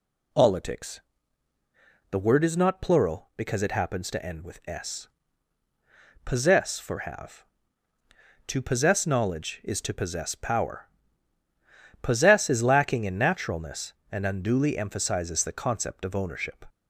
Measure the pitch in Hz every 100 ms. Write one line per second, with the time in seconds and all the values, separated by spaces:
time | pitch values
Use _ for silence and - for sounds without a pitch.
0 | _ _ _ - 120 90 - 60 - -
1 | _ _ _ _ _ _ _ _ _ _
2 | _ 98 101 139 165 165 185 185 - 170
3 | 90 78 _ - 113 104 101 101 90 95
4 | 90 - 90 82 92 - - 85 - -
5 | - _ _ _ _ _ _ _ _ _
6 | - - - 123 143 185 - - - 82
7 | - - - - _ _ _ _ _ _
8 | _ _ _ _ - 135 - 123 151 202
9 | 165 131 104 80 - - - 107 - -
10 | 92 85 76 - - 113 78 - - _
11 | _ _ _ _ _ _ _ - - -
12 | - 117 165 208 - 120 120 139 143 123
13 | 101 92 143 185 - 82 78 69 - _
14 | _ 101 98 98 95 127 147 - 101 101
15 | - 95 85 82 - - 127 110 - -
16 | 92 98 92 - - - - _